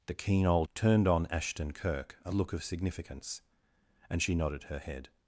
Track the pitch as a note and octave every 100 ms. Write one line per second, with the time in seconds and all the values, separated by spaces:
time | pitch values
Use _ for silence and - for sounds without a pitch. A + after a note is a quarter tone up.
0 | - E2+ - G2 F#2 E2+ D#2+ - A2 A2
1 | F#2 E2+ E2+ E2 - - D2+ - F#2 C#2+
2 | C2 - - G2 F#2 E2 - E2+ F#2 -
3 | - C2+ - - _ _ _ _ _ _
4 | _ E2+ - E2+ D#2 C#2+ - C#2+ - C2+
5 | B1+ _